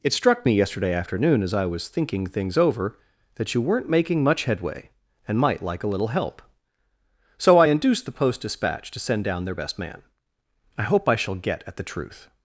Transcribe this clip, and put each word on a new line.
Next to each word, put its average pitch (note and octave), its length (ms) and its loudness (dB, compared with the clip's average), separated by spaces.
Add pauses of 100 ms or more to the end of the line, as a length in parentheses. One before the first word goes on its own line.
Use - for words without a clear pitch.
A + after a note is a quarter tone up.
It C#3 100 2
struck B3 320 2
me A#2+ 100 4
yesterday F#2+ 380 2
afternoon G2+ 500 0
as F#2 100 -2
I G2 120 0
was E2+ 220 -6
thinking G2+ 380 -4
things F#2 320 -4
over A#2 400 0 (380)
that - 180 -6
you B2 60 2
weren't F#3+ 300 -2
making E3 340 2
much C#3+ 220 2
headway F2+ 440 -4 (380)
and G#2+ 100 0
might B2+ 240 0
like F2 220 -6
a G#2+ 40 -4
little G2+ 200 -2
help; A#2+ 340 -4 (960)
so F3+ 200 8
I E3 100 8
induced D#3 400 2
the C3+ 60 -8
Post C3 300 0
Dispatch - 500 -6
to - 80 -12
send G#2+ 240 -2
down F2+ 220 -2
their F#2 100 -6
best D#2 240 -8
man. - 240 -10 (760)
I A2+ 40 -4
hope F3+ 260 2
I A#2 80 4
shall G2 200 -6
get F#2 300 -6
at - 120 -14
the - 60 -8
truth." - 440 -12 (160)